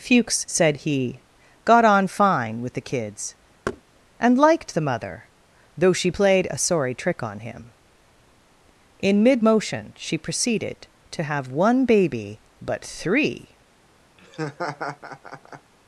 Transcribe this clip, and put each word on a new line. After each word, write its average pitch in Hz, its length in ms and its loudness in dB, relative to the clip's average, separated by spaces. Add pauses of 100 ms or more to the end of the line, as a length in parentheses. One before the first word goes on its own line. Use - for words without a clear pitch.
Fuchs - 460 2
said 151 300 2
he 131 440 -4 (420)
"got 233 200 6
on 196 220 4
fine 127 560 0
with 123 120 -8
the 139 60 -6
kids," 107 540 -8 (840)
and 247 180 4
liked 311 380 2
the 170 60 0
mother, 113 480 -6 (500)
though 180 140 4
she 175 180 0
played 190 420 2
a - 80 -6
sorry 135 360 0
trick - 280 -4
on 104 180 -10
him. 117 340 -16 (1200)
In 202 260 2
mid 240 200 4
motion 208 560 0
she - 200 -6
proceeded 165 680 -6 (240)
to - 140 -8
have 143 280 -6
one 226 320 2
baby, 135 560 0 (220)
but 113 220 -6
three! - 720 -4 (2250)